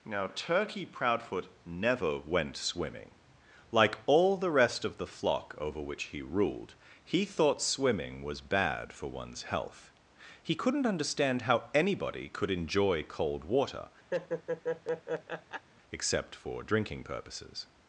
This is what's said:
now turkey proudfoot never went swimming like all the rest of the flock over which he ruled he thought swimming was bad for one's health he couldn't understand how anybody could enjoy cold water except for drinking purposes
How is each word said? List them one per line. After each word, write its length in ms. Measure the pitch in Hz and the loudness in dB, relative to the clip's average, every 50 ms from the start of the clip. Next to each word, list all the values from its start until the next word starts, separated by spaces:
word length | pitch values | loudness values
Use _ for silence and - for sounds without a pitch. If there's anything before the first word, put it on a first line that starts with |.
| _ | _
now 220 | 214 214 202 190 | -4 -2 -2 -2
turkey 600 | 190 - - - - 170 190 214 208 - 202 165 | -2 -4 -8 -2 2 2 2 2 0 -4 -10 -10
proudfoot 600 | - - - 135 120 117 113 - - 98 90 - - - - - | -10 -6 0 2 2 2 2 0 -4 -4 -4 -4 -6 -20 -18 -14
never 540 | 85 85 87 101 120 127 123 92 80 71 | -10 -6 0 2 2 2 4 2 0 0
went 400 | 69 71 73 85 87 78 71 64 | -2 -2 2 2 2 2 0 -4
swimming 540 | - - - - 87 82 67 58 55 - - - - - - - - - - - - - - | -6 -6 -6 -4 -4 -4 -4 -6 -12 -16 -16 -20 -20 -20 -20 -20 -20 -20 -20 -20 -20 -12 0
like 280 | - 113 110 107 - - - | 6 6 6 6 4 -2 2
all 280 | - 139 165 180 190 196 | 6 6 8 8 6 4
the 160 | 180 190 180 | 2 0 2
rest 320 | 156 135 120 117 - - - | 6 6 6 6 4 -2 -4
of 140 | 101 - | -4 -4
the 100 | - 90 | -4 -8
flock 460 | - - - - 92 73 65 - - - - | -8 -6 0 2 2 2 2 -2 -8 -8 -4
over 200 | 76 78 73 78 | -4 -4 -4 -4
which 260 | 73 69 71 - - | -6 -6 -6 -6 -8
he 160 | - - 73 | -8 -8 -10
ruled 520 | 67 65 78 101 101 76 64 57 57 - - _ - - - - _ | -8 -2 2 2 2 2 0 -4 -10 -14 -18 _ -20 -20 -20 -20 _
he 200 | - - 170 202 | 0 0 0 0
thought 380 | 196 - - 160 143 127 - | 0 2 4 4 4 4 2
swimming 640 | - - - - 135 131 113 87 67 64 65 67 69 | 0 -2 0 2 2 2 2 2 -2 -6 -8 -8 -6
was 180 | 73 73 71 | -6 -6 -6
bad 500 | - - 95 98 95 76 64 57 58 - | -4 0 2 2 2 2 0 -4 -6 -12
for 200 | - - - 69 | -10 -10 -10 -8
one's 320 | 64 65 62 60 60 - - | -8 -8 -10 -10 -12 -14 -6
health 480 | - 101 78 50 - - - - - _ _ _ _ _ - - - - - _ | -2 -2 -2 -2 -4 -10 -18 -20 -20 _ _ _ _ _ -20 -20 -20 -20 -14 _
he 120 | - 156 | -4 -2
couldn't 320 | - - 254 277 294 262 | 0 2 0 2 2 2
understand 560 | 226 196 160 143 - - - 143 135 127 123 113 | 2 2 0 -2 -2 0 2 2 2 2 0 2
how 260 | 127 120 113 - - - | 2 2 2 2 2 2
anybody 560 | 147 165 202 185 110 73 62 - 65 65 76 | 2 4 4 0 0 -2 -4 -4 -6 -10 -8
could 200 | - - 101 92 | -4 -2 0 0
enjoy 540 | 95 87 82 76 - 98 101 98 90 78 73 | 0 -2 -2 0 2 4 4 4 4 2 -2
cold 400 | - - - 87 76 73 71 69 | -6 -4 -2 0 0 0 -4 -2
water 460 | 80 110 139 127 - - - - - _ - - - 185 165 - - 170 160 - - 165 160 - 165 165 160 - - 165 160 - - 160 - - - - - - _ 165 - _ _ - - _ _ | 0 2 2 2 0 -4 -10 -12 -12 _ -20 -8 -4 -4 -4 -4 -4 -8 -8 -4 -6 -6 -4 -4 -6 -6 -4 -4 -6 -6 -6 -4 -8 -8 -8 -6 -10 -12 -12 -12 _ -14 -14 _ _ -20 -20 _ _
except 440 | - - - - - 76 67 - | -10 -4 -2 0 0 -2 -2 -6
for 300 | - - - 69 62 60 | -14 -12 -10 -8 -8 -8
drinking 420 | 62 - 104 110 104 - 73 65 | -2 0 0 0 0 -2 -6 -10
purposes 640 | 67 - 65 58 - - - - - - - - - - _ _ _ | -8 -8 -10 -10 -10 -12 -16 -14 -16 -14 -14 -14 -14 -14 _ _ _